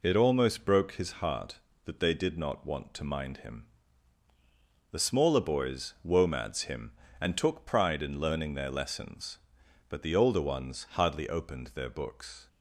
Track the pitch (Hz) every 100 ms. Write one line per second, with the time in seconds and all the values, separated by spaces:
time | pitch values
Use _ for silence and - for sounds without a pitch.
0 | 90 101 123 127 120 - - 98 95 -
1 | 90 - 85 64 - - _ _ - 80
2 | 85 80 92 82 73 - - 71 - -
3 | 71 71 67 67 57 58 - _ _ _
4 | _ _ _ _ _ _ _ _ _ -
5 | - 127 165 143 80 73 65 65 - -
6 | 82 90 90 69 53 - - 64 57 -
7 | - - 92 87 160 160 - 113 90 76
8 | 73 71 78 80 78 69 67 67 69 -
9 | 53 - - - _ _ - _ _ 71
10 | 78 87 123 95 71 67 65 64 - -
11 | 85 73 - 82 - 65 62 - 64 71
12 | 57 - - - - _